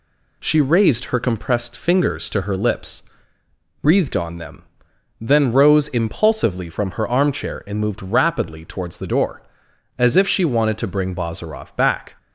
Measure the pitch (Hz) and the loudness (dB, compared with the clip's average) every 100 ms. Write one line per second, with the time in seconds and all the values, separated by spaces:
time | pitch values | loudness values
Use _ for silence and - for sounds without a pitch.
0 | _ _ _ _ - 156 135 175 196 117 | _ _ _ _ -2 0 4 4 4 2
1 | - 123 - - - 117 - - - 185 | -2 -2 0 -2 0 -2 -2 -4 0 2
2 | 117 80 - 104 90 95 113 - - - | 2 -2 -4 -4 -2 0 0 0 -6 -8
3 | - _ _ _ _ _ _ _ - 196 | -12 _ _ _ _ _ _ _ 2 2
4 | 151 95 85 85 78 - - _ _ _ | 2 -2 -4 -8 -10 -14 -20 _ _ _
5 | _ _ 117 147 135 123 147 151 147 120 | _ _ 0 2 4 6 6 6 2 -2
6 | 113 - 214 214 110 90 85 - 98 101 | -2 2 2 2 0 -2 -8 -4 -4 -2
7 | 107 123 143 135 82 73 - 104 107 98 | -2 2 0 0 -6 -8 -6 -2 -2 -4
8 | 92 117 160 160 87 80 80 - 87 - | -2 0 0 0 -4 -6 -10 -6 -6 -6
9 | 90 123 127 - _ _ _ _ _ - | -2 0 -2 -6 _ _ _ _ _ 0
10 | 123 151 196 - 165 117 110 107 98 98 | 2 4 2 0 0 2 0 0 -2 -2
11 | 95 90 85 82 82 69 - - 135 98 | -2 -2 -4 -4 -8 -10 -10 0 0 0
12 | - - _ | -10 -20 _